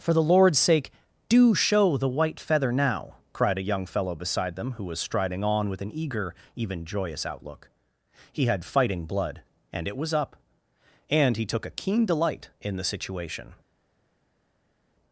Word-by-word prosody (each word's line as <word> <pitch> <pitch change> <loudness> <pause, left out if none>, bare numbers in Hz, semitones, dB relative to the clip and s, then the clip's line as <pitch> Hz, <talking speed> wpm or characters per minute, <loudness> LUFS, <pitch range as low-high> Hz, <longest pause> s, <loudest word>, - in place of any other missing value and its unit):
"For 170 - +1
the 160 - +5
Lord's 180 0 +7
sake, 155 -1 +4 0.4
do 240 0 +8
show 205 -6 +4
the 135 0 0
white 155 +4 0
feather 145 -5 +1
now!" 130 -3 -1 0.2
cried 95 -2 +1
a - - -4
young 95 -1 -2
fellow 90 0 -3
beside 90 +1 -3
them, 120 +7 -6
who 105 - -7
was 85 -2 -5
striding 95 -2 -2
on 105 0 +1
with 95 0 -6
an 100 +2 -6
eager, 115 - -5 0.2
even 95 -8 -5
joyous 90 -3 -4
outlook. - - -11 0.6
He 140 - -1
had 100 -7 0
fighting 100 -9 0
blood, - - -4 0.3
and 85 - -4
it 100 - -8
was 160 +3 -3
up, 150 -3 -1 0.7
and 140 -5 +4
he 110 +1 -2
took 110 +2 -3
a - - -8
keen 220 +4 0
delight 165 -4 -1
in 100 -2 -5
the 95 - -6
situation. 90 -3 -5
115 Hz, 170 wpm, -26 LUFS, 95-155 Hz, 0.7 s, do